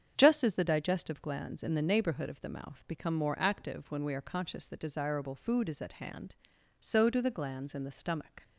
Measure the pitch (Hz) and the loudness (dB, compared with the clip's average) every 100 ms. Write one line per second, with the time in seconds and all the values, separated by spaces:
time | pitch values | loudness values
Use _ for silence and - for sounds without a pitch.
0 | _ - 294 311 233 - 175 156 151 180 | _ 8 8 8 2 2 2 2 2 -2
1 | - 147 151 143 123 - - 156 156 214 | -2 -8 -6 -6 -6 -6 -2 0 4 2
2 | 190 139 - - - - - 147 - 160 | 2 -2 -4 -6 -8 -8 -10 -14 -10 -4
3 | 170 160 147 143 190 202 - 151 - 147 | -2 0 0 2 0 0 -6 -8 -6 -4
4 | 147 139 - 180 180 - - - 160 151 | -2 -4 -4 -6 -4 -8 -10 -8 -6 -4
5 | 147 147 139 139 - 240 190 147 - - | -2 -2 -4 -6 -2 0 0 -4 -8 -8
6 | - - 185 - _ _ _ _ - 220 | -10 -8 -12 -14 _ _ _ _ 0 4
7 | 226 247 247 240 139 131 143 143 135 - | 6 4 0 -2 -4 -4 -6 -6 -6 -6
8 | - 160 - - - | -4 -4 -6 -18 -20